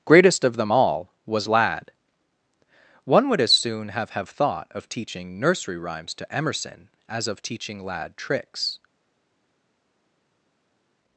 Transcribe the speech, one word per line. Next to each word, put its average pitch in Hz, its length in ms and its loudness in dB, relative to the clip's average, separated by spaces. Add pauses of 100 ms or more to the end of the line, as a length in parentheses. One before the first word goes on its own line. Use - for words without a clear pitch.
Greatest 175 380 8
of 117 140 0
them 107 160 0
all 90 380 2 (160)
was 107 220 -2
Lad. 107 440 2 (1120)
One 202 260 4
would 190 120 2
as 107 100 4
soon 107 380 0
have 107 220 -6
have 98 180 -6
thought - 420 -2
of 101 160 -10
teaching 92 520 -10
nursery 104 380 -2
rhymes 82 380 -10
to - 200 -12
Emerson - 520 -6 (220)
as 113 180 -6
of 101 140 -8
teaching 104 420 -10
Lad 85 320 -8
"tricks." - 640 -6 (2250)